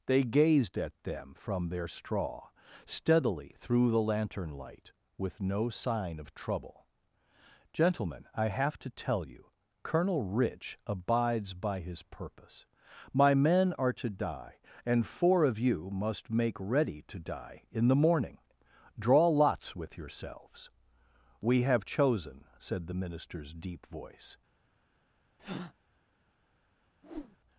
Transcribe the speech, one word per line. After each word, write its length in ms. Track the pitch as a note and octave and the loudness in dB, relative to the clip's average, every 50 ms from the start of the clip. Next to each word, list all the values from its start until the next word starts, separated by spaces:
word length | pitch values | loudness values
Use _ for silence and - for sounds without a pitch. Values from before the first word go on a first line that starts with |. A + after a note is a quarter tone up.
| _ | _
They 180 | - C3 C3+ C3+ | 2 2 2 2
gazed 540 | A#2+ A2 C#3+ D3+ D#3+ D#3+ C#3+ A#2+ F#2+ - | 4 4 4 6 6 6 4 4 2 -2
at 260 | G2+ E2 D2+ - _ _ | -4 -6 -6 -8 _ _
them 320 | G2 D#2 C#2 B1+ C2+ C#2 | -6 -6 -6 -8 -14 -18
from 320 | - - - G2+ F#2 F2 E2 | -12 -6 -4 -2 -2 -2 -2
their 180 | F2+ F2 E2+ | -2 -4 -4
straw, 640 | E2 - - - - A2 G2+ F2 C2+ A#1+ A#1 - - _ _ _ - - - - | -6 -8 -12 -6 -4 -2 -2 -2 -2 -4 -10 -14 -18 _ _ _ -20 -20 -20 -14
steadily 680 | - - - _ - D#3+ E3 C#3 A#2 F#2 D2+ C#2+ C#2 - _ | -12 -12 -4 _ 4 4 4 4 2 -2 -2 -8 -14 -18 _
through 320 | - - A#2+ A#2+ B2 A#2+ | -2 2 4 4 4 4
the 100 | A2+ A2+ | 4 2
lantern 500 | G#2+ G#2+ G#2+ G#2+ G#2+ G2+ - G2+ F2+ D#2+ | 2 2 0 0 -2 -2 -4 -6 -6 -6
light, 400 | D2 C#2 C2 B1 - - _ - _ _ _ _ _ | -8 -10 -12 -12 -14 -18 _ -20 _ _ _ _ _
with 240 | - F#2+ F#2 - - | -4 -4 -4 -4 -4
no 280 | G2 F#2+ G2 G#2 A2+ A#2+ | -2 -2 0 0 -2 -2
sign 500 | - - - B2+ A#2 A2 G2 F2 E2 D#2 | -4 -4 -4 -2 -2 -2 -2 -4 -6 -8
of 140 | D2+ - _ | -10 -14 _
trouble. 540 | - - - G2+ E2+ - - - - _ _ _ _ _ _ _ _ _ _ _ _ - - - _ _ _ | -10 -4 -4 -4 -4 -4 -10 -18 -20 _ _ _ _ _ _ _ _ _ _ _ _ -20 -20 -20 _ _ _
"Gentlemen, 560 | - - D#3 F3+ F3+ - G#2+ E2+ C#2 B1 - - - | -2 0 2 2 2 0 -4 -4 -4 -8 -16 -10 -2
I 140 | A2 A2 | -2 -2
have 320 | A2 F#2+ C3 C3+ D3+ - - | 0 0 -2 -2 -2 -4 -6
to 100 | - B2+ | -14 -12
tell 380 | _ - - - A#2+ F#2+ E2 | _ -8 -2 -2 0 0 -2
you 220 | C2+ B1 - - _ _ _ _ _ _ _ _ | -6 -12 -18 -20 _ _ _ _ _ _ _ _
Colonel 380 | - - D#3+ F3+ G3 F#3 D3 | -2 -2 0 0 0 0 -2
Rich 560 | A2 F2+ G2 A#2 B2+ - - - - - - _ _ | -2 0 2 2 2 2 0 -6 -14 -14 -16 _ _
abides 680 | - G#2 F#2 F2+ - A#2 A#2+ A#2+ A#2+ A#2+ A2+ G#2 F#2+ F#2+ | -6 -6 -4 0 0 2 2 2 2 0 -2 -4 -6 -10
by 280 | F2+ G#2 G#2 G2 F#2 | -4 -4 -2 -2 -2
his 220 | E2 F2+ F2 - - | -6 -8 -10 -10 -12
purpose. 600 | _ - - F#2 D#2 _ - - - - - - _ _ _ _ - - - - - - | _ -12 -12 -12 -12 _ -16 -20 -20 -20 -20 -20 _ _ _ _ -20 -20 -20 -20 -4 2
My 200 | C3 C#3 C#3+ C#3 | 4 6 6 6
men 400 | C#3 C#3 D#3 F3 F#3 F#3+ F#3 E3+ | 6 6 6 6 4 4 2 0
are 200 | - C3+ B2+ A#2+ | 0 0 -2 0
to 160 | - - A2+ | -2 -4 -6
die, 500 | G2+ G2 G#2+ E2+ D2 C2+ A#1+ A#1 - _ _ - - - _ | -4 -2 -4 -4 -4 -8 -12 -16 -18 _ _ -20 -20 -8 _
and 220 | A#2+ B2 A#2+ A2+ | 2 2 2 2
four 380 | - - - E3+ F3 F#3 F3+ D#3 | 0 -2 2 4 4 6 6 4
of 140 | C3+ A2 G#2+ | 2 2 2
you 300 | A#2 B2+ G#2 D#2 E2 G2 | 0 0 0 0 -2 -4
must 380 | G2 F#2+ G#2 A2 G#2 - _ - | -4 -2 -2 -2 -4 -6 _ -2
make 300 | A2+ A2+ A#2 A#2 G#2 - | 0 2 2 0 -2 -4
ready 440 | F#2+ G2 A#2+ C#3+ D#3 A2+ D2+ D2+ - | -4 0 0 0 0 0 -4 -10 -14
to 160 | - - F#2 | -12 -12 -10
die 460 | E2 - E2 C2+ A#1+ A#1+ B1 - _ _ | -8 -6 -8 -8 -8 -14 -16 -18 _ _
in 160 | - A#2 A#2 | 0 2 4
the 80 | B2 C3 | 6 6
morning. 440 | C#3+ D3+ E3 E3+ D#3 G#2+ - - _ _ _ _ _ _ _ _ - - - _ | 6 6 4 4 2 0 -4 -8 _ _ _ _ _ _ _ _ -20 -20 -18 _
Draw 300 | - G#2+ A#2 C3 D3+ E3+ | -4 4 6 6 8 6
lots 480 | F3 D#3 D3 D3 C3+ G2 - - - - | 6 6 4 4 4 2 -2 -8 -12 -8
with 220 | F2+ D#2+ D2+ - | -8 -10 -8 -10
yourselves." 720 | - D2+ C#2+ - - - - - - - _ _ - - - _ _ _ _ _ _ _ _ _ _ _ _ _ _ | -14 -14 -12 -12 -12 -12 -12 -12 -16 -20 _ _ -20 -20 -20 _ _ _ _ _ _ _ _ _ _ _ _ _ _
"We 220 | - A#2 B2+ B2+ B2 | 0 2 2 4 4
have 220 | C3+ B2+ A#2 - | 4 2 2 0
chosen," 600 | - - - C#3+ C3+ A#2+ G2+ E2 D2 C2+ C2 - _ _ _ | -2 0 2 4 4 4 0 -2 -8 -14 -16 -20 _ _ _
said 260 | - - A2+ F#2 E2+ | -6 -4 -4 -4 -4
the 80 | E2 | -4
minister's 600 | F2+ F2+ F#2+ F2 E2+ D#2+ - _ - E2 D2 D2 E2 | -4 -4 -4 -4 -6 -10 -10 _ -10 -10 -10 -10 -12
deep 320 | E2 E2 F2+ F2 - - | -8 -8 -8 -8 -8 -12
voice. 500 | _ E2 D#2 B1+ - - - - - - _ _ _ _ _ _ _ _ _ _ _ _ _ _ _ _ _ _ _ _ _ - - E3+ C#3+ F3+ D#3 _ _ _ _ _ _ _ _ _ _ _ _ _ _ _ _ _ _ _ _ _ _ _ _ _ _ _ D4+ E4 D4+ - A3 F#3+ _ _ _ _ | _ -12 -12 -12 -12 -16 -14 -14 -14 -14 _ _ _ _ _ _ _ _ _ _ _ _ _ _ _ _ _ _ _ _ _ -14 -10 -10 -10 -10 -12 _ _ _ _ _ _ _ _ _ _ _ _ _ _ _ _ _ _ _ _ _ _ _ _ _ _ _ -14 -12 -12 -12 -14 _ _ _ _ _